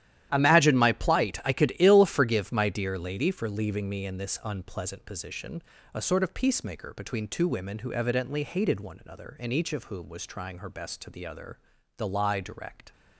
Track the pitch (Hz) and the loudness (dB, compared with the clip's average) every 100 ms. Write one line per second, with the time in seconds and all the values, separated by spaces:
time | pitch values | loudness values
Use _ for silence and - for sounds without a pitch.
0 | _ _ _ 139 143 165 147 131 120 113 | _ _ _ 4 8 8 8 6 6 4
1 | - 170 110 - 135 131 143 - 185 202 | 2 2 0 -2 -4 2 2 6 8 8
2 | 196 - 120 110 95 113 104 104 95 95 | 8 4 2 2 0 0 0 0 -2 -4
3 | 87 98 156 - 110 101 107 101 101 101 | -6 -2 -2 -2 -4 -2 -2 -2 -4 -4
4 | 95 92 95 - 110 98 - - 90 98 | -6 -6 -6 -6 -6 -6 -6 -8 -8 -10
5 | - 101 87 - - 165 - - - - | -12 -10 -10 -10 -8 -10 -12 -20 -10 -8
6 | - 185 170 - 262 254 98 80 - - | 0 0 0 0 0 0 -6 -8 -12 -12
7 | 101 113 104 - 175 110 92 110 120 117 | -6 -4 -4 -2 0 0 -4 -8 -4 -2
8 | 120 123 127 147 139 180 208 117 98 85 | 0 0 -2 -6 -4 -2 0 -2 -4 -14
9 | - 85 - - 120 135 165 139 - 95 | -16 -14 -14 -8 -2 -2 -2 -6 -6 -10
10 | 85 85 - - 92 90 98 87 85 - | -8 -12 -10 -10 -10 -10 -12 -10 -10 -10
11 | - 87 85 80 87 90 _ _ _ - | -14 -10 -10 -10 -14 -16 _ _ _ -6
12 | 104 101 104 101 95 - - - - _ | -4 0 0 0 -6 -12 -14 -14 -20 _
13 | _ | _